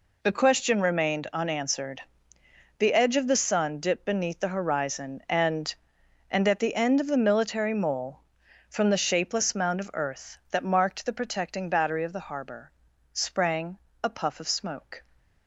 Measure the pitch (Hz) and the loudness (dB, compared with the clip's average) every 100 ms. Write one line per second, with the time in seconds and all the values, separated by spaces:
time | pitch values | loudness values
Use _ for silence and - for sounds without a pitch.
0 | _ _ 208 196 262 254 - 220 185 175 | _ _ -2 4 4 4 2 2 2 2
1 | 156 151 151 160 165 151 143 - 135 131 | 0 -2 -4 -4 -2 -2 -2 -4 -6 -10
2 | - _ _ _ _ - _ _ - - | -16 _ _ _ _ -20 _ _ 2 4
3 | 247 262 254 254 - 185 151 151 170 170 | 4 2 2 0 2 0 0 -2 -2 -2
4 | - 202 170 165 190 190 170 143 139 - | 0 -2 -2 -2 -4 -2 0 0 0 -4
5 | 139 135 - 170 165 160 151 - _ _ | -8 -12 -2 2 2 0 -4 -10 _ _
6 | _ _ _ 196 196 202 226 - 240 277 | _ _ _ 2 2 2 0 0 2 2
7 | 285 277 214 208 220 220 214 220 165 131 | 2 2 4 4 2 -2 -2 0 0 -2
8 | 127 143 _ _ _ - _ - 208 196 | -6 -12 _ _ _ -20 _ 0 2 2
9 | - 180 175 226 214 202 180 180 196 - | 2 0 0 -2 -2 0 -2 -2 -4 -6
10 | 143 131 - - _ 180 190 185 190 - | -6 -6 -16 -20 _ -2 2 2 2 -2
11 | - 233 240 202 175 190 185 175 156 160 | -8 -6 -6 -4 -4 -6 -2 0 0 -2
12 | 165 185 - 143 131 117 123 _ _ _ | -4 -6 -10 -10 -10 -14 -16 _ _ _
13 | _ - - - 175 160 170 185 _ _ | _ -8 -4 0 2 0 -4 -10 _ _
14 | 233 - 156 - 160 - 180 143 _ - | -6 -2 -4 -2 -6 -4 -4 -8 _ -20
15 | _ _ _ _ | _ _ _ _